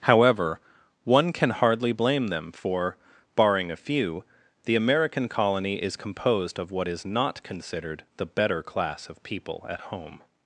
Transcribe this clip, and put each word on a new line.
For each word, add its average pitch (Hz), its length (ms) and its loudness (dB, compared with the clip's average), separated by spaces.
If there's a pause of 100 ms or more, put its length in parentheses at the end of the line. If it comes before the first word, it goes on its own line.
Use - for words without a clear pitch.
However, 113 580 6 (440)
one 143 300 4
can 135 180 2
hardly 117 400 2
blame 120 360 0
them, 82 240 -4
for, 92 460 -4 (380)
barring 98 360 4
a 82 40 -6
few, 104 480 -4 (420)
the 113 100 2
American 131 520 2
colony 98 540 0
is 95 140 -4
composed 101 640 -2
of 90 120 -8
what 92 160 -4
is 87 180 -8
not 117 380 -2
considered 82 600 -10 (140)
the 95 80 -4
better 95 360 0
class 80 480 -6
of - 140 -18
people - 460 -10
at 87 100 -8
home. 80 420 -12 (240)